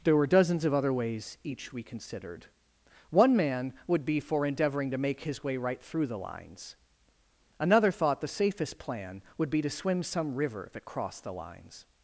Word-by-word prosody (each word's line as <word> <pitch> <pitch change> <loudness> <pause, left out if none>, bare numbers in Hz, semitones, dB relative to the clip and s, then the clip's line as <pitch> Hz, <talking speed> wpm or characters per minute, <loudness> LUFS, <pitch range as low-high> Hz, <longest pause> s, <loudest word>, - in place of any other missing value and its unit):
There 160 -2 +6
were 145 -1 +5
dozens 175 -2 +5
of 155 - +3
other 140 -1 +3
ways 115 -4 -3
each 140 -5 -8
we 120 -3 -8
considered. 115 -2 -11 0.6
One 230 +9 +8
man 130 - 0
would 170 -6 +1
be 150 -1 +1
for 150 -2 0
endeavoring 140 -1 0
to 130 - -2
make 140 0 -2
his 145 -2 -6
way 135 -2 -2
right 125 0 -4
through 160 -2 -2
the 115 -5 -6
lines. 95 - -12 0.8
Another 205 +5 +6
thought 155 -5 +1
the 150 - -3
safest 200 -7 -1
plan 95 -7 -9
would 160 -3 -1
be 155 - +2
to 145 -1 -1
swim 185 +4 -1
some 160 -6 -3
river 135 -10 -3
that - - -13
crossed - - -7
the - - -8
lines. - - -14
145 Hz, 190 wpm, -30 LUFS, 130-165 Hz, 0.8 s, One